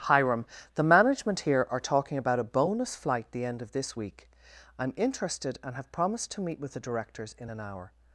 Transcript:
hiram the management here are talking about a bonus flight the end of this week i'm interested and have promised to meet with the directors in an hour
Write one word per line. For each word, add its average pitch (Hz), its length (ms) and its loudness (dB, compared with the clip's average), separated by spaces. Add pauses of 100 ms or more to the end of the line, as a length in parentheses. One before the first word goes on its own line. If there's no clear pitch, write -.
hiram 127 420 4 (280)
the 160 80 2
management 202 580 6
here 135 300 2
are 127 120 -2
talking 139 360 0
about 123 220 2
a 117 40 -2
bonus 180 520 0
flight 123 360 -4
the 123 120 -6
end 120 180 -6
of 110 120 -12
this 135 240 -4
week 104 340 -8 (480)
i'm 131 180 -4
interested 185 680 -2
and 127 120 -10
have 131 160 -12
promised 196 400 -2
to 202 100 -8
meet 165 180 -6
with 143 140 -8
the 131 60 -8
directors 113 600 -8
in 117 100 -12
an 110 120 -10
hour 104 320 -10 (220)